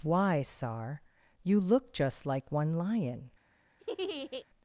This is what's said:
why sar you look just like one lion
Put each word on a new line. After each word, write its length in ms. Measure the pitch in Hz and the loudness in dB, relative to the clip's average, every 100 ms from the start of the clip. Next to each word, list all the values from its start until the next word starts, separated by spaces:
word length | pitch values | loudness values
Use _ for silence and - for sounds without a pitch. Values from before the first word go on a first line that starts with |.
why 380 | 151 175 196 156 | 2 2 4 2
sar 640 | 131 - 120 113 113 147 - _ _ _ | 0 -4 -4 -6 -8 -10 -14 _ _ _
you 160 | 175 208 | 2 4
look 340 | 180 254 262 | 6 2 2
just 320 | - 135 - | 0 0 0
like 260 | 143 135 - | -4 -4 -2
one 200 | 147 151 | -2 0
lion 580 | 165 180 226 135 120 127 _ _ _ _ _ - 453 381 302 262 254 - _ | 0 -2 -2 -2 -6 -14 _ _ _ _ _ -12 -6 -6 -6 -8 -12 -14 _